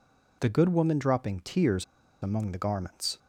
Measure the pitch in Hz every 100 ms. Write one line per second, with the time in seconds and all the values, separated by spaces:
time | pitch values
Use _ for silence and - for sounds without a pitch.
0 | _ _ _ _ 123 123 180 170 160 151
1 | 135 127 107 95 - 185 151 92 - _
2 | _ _ 98 110 104 90 104 101 90 _
3 | - -